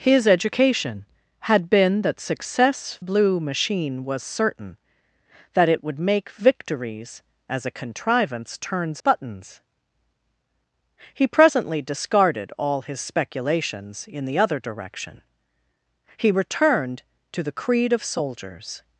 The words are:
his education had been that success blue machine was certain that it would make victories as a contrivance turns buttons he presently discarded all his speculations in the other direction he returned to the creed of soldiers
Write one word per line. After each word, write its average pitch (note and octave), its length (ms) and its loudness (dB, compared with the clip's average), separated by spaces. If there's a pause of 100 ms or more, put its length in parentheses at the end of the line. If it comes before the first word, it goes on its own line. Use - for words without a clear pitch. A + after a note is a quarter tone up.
his C4 240 4
education G#3 800 2 (360)
had F#3+ 280 2
been G3 320 4
that D#3+ 180 -2
success - 800 -2
blue F#3+ 420 2
machine C#3+ 640 -4
was C3+ 180 -4
certain G#2+ 540 -4 (800)
that E3+ 140 4
it D#3+ 140 2
would D3 160 -6
make G3 300 0
victories B2 920 -2 (280)
as C3 180 -4
a B2 40 -2
contrivance C3 880 -2
turns E3+ 460 -6
buttons A2 600 -2 (1500)
he C4+ 140 2
presently A#3+ 560 4
discarded C#3+ 760 0
all C#3 260 -2
his C#3 180 -10
speculations C3 1040 -4
in C#3 200 -8
the C3+ 120 -2
other F3 220 0
direction G#2 600 -12 (960)
he A3 140 2
returned F#3 720 0 (300)
to F3 100 -4
the C#3+ 80 -2
creed A#3+ 420 0
of A3+ 120 -2
soldiers A#2+ 800 -8 (140)